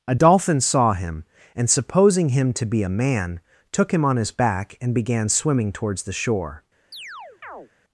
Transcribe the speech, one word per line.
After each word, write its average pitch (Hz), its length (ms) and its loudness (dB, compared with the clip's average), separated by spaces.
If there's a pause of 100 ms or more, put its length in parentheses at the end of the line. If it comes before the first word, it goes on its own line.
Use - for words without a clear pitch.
A 131 80 0
Dolphin 160 480 4
saw 120 320 2
him, 85 320 -6 (300)
and, 120 160 0
supposing 180 600 2
him 131 220 2
to 113 140 -4
be 107 160 0
a 92 60 -2
man, 95 520 -2 (320)
took 196 220 0
him 156 100 2
on 131 120 2
his 110 140 0
back 101 500 -2
and 123 140 -2
began 113 340 0
swimming 120 440 0
towards 104 300 -4
the 95 100 -8
shore. 85 520 -4 (1300)